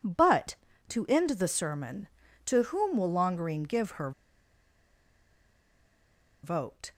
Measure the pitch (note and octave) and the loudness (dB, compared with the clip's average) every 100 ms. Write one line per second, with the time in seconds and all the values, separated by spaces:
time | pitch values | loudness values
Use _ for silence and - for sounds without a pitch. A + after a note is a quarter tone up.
0 | G#3 F3 F#4 E3+ - - _ _ _ A#3 | -4 4 6 6 0 -16 _ _ _ -6
1 | - D4 E4+ G#3+ F3+ - D#3+ D3 B2 G3+ | 2 2 2 0 -2 -2 -4 -6 -8 -10
2 | G3+ _ - _ - B3 A#3+ F#4 G#4 C4 | -14 _ -20 _ 0 2 2 0 0 0
3 | F3+ F3 F#3 F3 E3 D3+ D3 A#3 G#3+ - | 0 2 0 0 -4 -4 -2 -2 -4 -6
4 | C#3 - _ _ _ _ _ _ _ _ | -8 -10 _ _ _ _ _ _ _ _
5 | _ _ _ _ _ _ _ _ _ _ | _ _ _ _ _ _ _ _ _ _
6 | _ _ _ _ - E3+ B2 _ - | _ _ _ _ -4 -4 -4 _ -20